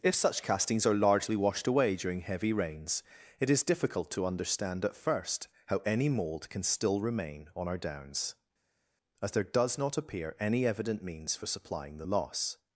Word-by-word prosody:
If 185 0 +5
such - - +3
castings 110 +3 +3
are 105 - +6
largely 100 +1 +5
washed 100 +2 +1
away 125 -6 +5
during 90 0 -3
heavy 95 +4 -1
rains, 80 -7 -1 0.4
it 135 +1 +3
is 140 -2 +7
difficult 175 +3 0
to 95 - -1
understand 90 +1 -1
at 105 - 0
first - - -1 0.2
how - - +1
any 115 +7 +3
mould 80 - -2
can - - -6
still 100 +1 +3
remain 80 -10 -4
on 90 -1 -4
our 90 +1 -2
Downs, 70 -5 -4 0.9
as - - -2
there - - 0
does 125 +1 +3
not 140 0 -1
appear 95 - -5
any 115 +4 +2
evident 110 -2 -1
means 80 -4 -3
for - - -8
supplying 70 +1 -5
the 80 - -10
loss. - - -1
100 Hz, 180 wpm, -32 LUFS, 85-115 Hz, 0.9 s, is